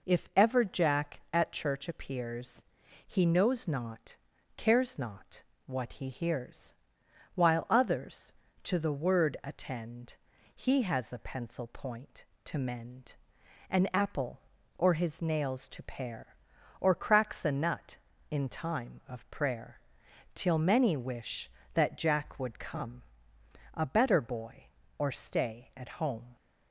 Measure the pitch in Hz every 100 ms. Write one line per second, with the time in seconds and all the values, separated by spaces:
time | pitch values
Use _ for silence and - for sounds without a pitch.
0 | - 180 - - 220 247 214 - 160 143
1 | 147 - - 170 175 - 151 139 - -
2 | - 131 120 120 123 - _ _ _ -
3 | - 196 170 170 214 254 - 135 117 113
4 | - - _ _ _ - - 233 254 -
5 | 117 95 - - _ _ - 131 120 -
6 | 135 - 170 147 123 - - _ _ _
7 | _ _ - - 170 160 - 226 226 135
8 | 160 - - - _ _ - 180 156 143
9 | 170 185 156 127 139 - - 123 113 120
10 | 123 - _ _ _ - - 277 196 139
11 | - - - 131 117 - 117 - 127 117
12 | 135 - - _ - 147 127 120 117 127
13 | - - _ _ - - - 190 185 -
14 | 202 - 123 123 _ _ _ - 180 160
15 | 170 - 160 156 139 131 - - - -
16 | 127 117 123 - _ _ - - 190 180
17 | - 214 214 - 151 139 165 135 - -
18 | _ _ - 147 135 - 165 151 120 123
19 | - 127 - - 143 117 117 - _ -
20 | - - - - 180 160 165 240 240 147
21 | 123 120 - - - - - - 151 -
22 | 160 151 - - 127 - - 151 120 120
23 | - - - - - - - - 151 214
24 | 254 180 117 120 113 - - _ - -
25 | 143 - - 175 120 113 - - 123 -
26 | 156 117 120 123 _ _ _